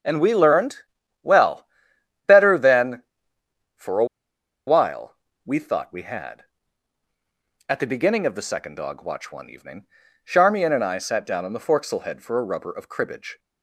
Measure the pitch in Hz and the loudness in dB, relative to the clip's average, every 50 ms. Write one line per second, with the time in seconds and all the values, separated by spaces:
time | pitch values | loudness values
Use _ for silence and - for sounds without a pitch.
0 | _ 143 156 156 160 214 233 202 160 151 151 175 226 277 - - - _ _ _ | _ -2 0 2 2 2 4 4 4 6 4 4 2 -2 -10 -14 -20 _ _ _
1 | _ _ _ _ _ 156 190 180 117 80 71 - _ _ _ _ _ _ _ _ | _ _ _ _ _ 4 4 4 4 4 -2 -8 _ _ _ _ _ _ _ _
2 | _ _ _ _ _ - 202 202 202 202 190 151 123 135 127 123 123 127 - - | _ _ _ _ _ 6 8 8 8 6 2 4 4 4 4 4 2 -2 -6 -14
3 | _ _ _ _ _ _ _ _ _ _ _ _ _ _ _ _ - - 92 104 | _ _ _ _ _ _ _ _ _ _ _ _ _ _ _ _ -8 -4 0 0
4 | 117 117 _ _ _ _ _ _ _ _ _ _ _ 131 156 165 127 82 67 57 | 0 0 _ _ _ _ _ _ _ _ _ _ _ 0 2 2 2 0 -4 -12
5 | 58 - _ _ _ _ _ _ _ - 139 156 151 _ 104 80 - _ - 90 | -16 -20 _ _ _ _ _ _ _ -6 -6 -6 -4 _ -6 -6 -6 _ -14 -16
6 | 87 - 120 101 69 62 58 _ _ _ _ _ _ _ _ _ _ _ _ _ | -12 -12 -12 -12 -12 -14 -18 _ _ _ _ _ _ _ _ _ _ _ _ _
7 | _ _ _ _ _ _ _ _ _ _ _ _ _ - 139 - 147 117 131 120 | _ _ _ _ _ _ _ _ _ _ _ _ _ -6 -4 -4 -2 -6 -4 -2
8 | 123 190 226 220 180 135 92 101 - - - 82 - 78 76 76 73 69 73 - | 0 0 0 0 -4 -4 -6 -6 -8 -8 -8 -8 -8 -12 -12 -10 -10 -10 -10 -12
9 | - 87 73 - - - 76 69 65 - 64 67 _ 67 69 98 _ _ _ _ | -10 -12 -10 -10 -12 -16 -18 -18 -18 -20 -20 -20 _ -18 -18 -18 _ _ _ _
10 | _ _ _ _ _ - - 180 180 202 214 202 180 156 151 123 110 92 90 95 | _ _ _ _ _ 0 4 4 4 4 4 0 0 0 0 0 -2 -2 -4 -6
11 | - - 117 107 104 - 98 87 90 92 110 117 - - 156 143 - - 117 95 | -6 -4 -4 -4 -4 -4 -6 -6 -6 -8 -10 -10 -2 0 0 0 0 -4 -8 -6
12 | - 98 76 - - - 117 123 120 95 90 80 - 90 - - - _ - - | -6 -8 -12 -12 -8 -4 -4 -4 -2 -4 -6 -6 -6 -10 -12 -12 -16 _ -8 -8
13 | - - - - - - - _ _ _ _ _ | -8 -8 -8 -16 -16 -18 -20 _ _ _ _ _